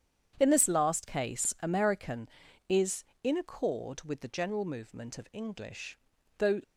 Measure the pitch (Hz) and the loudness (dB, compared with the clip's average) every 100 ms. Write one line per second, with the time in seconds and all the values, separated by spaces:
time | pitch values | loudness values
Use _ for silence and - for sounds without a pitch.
0 | _ _ _ - 269 302 - 165 151 165 | _ _ _ 4 6 6 6 4 2 0
1 | - 147 117 120 - - 165 185 208 196 | -4 -4 -4 -2 -4 -4 -2 2 2 0
2 | - 117 113 - - _ - 190 190 - | -4 -8 -10 -18 -20 _ 0 2 2 -4
3 | - _ 254 320 359 - 226 120 117 139 | -10 _ 0 0 -2 -2 -2 -2 -8 -12
4 | 151 143 120 - 175 208 190 127 110 - | -8 -8 -6 -6 -4 -2 -4 -6 -8 -12
5 | 117 - - 208 226 202 110 - - - | -12 -12 -12 -10 -10 -10 -12 -12 -14 -16
6 | _ _ _ - 208 202 - | _ _ _ 0 2 2 -2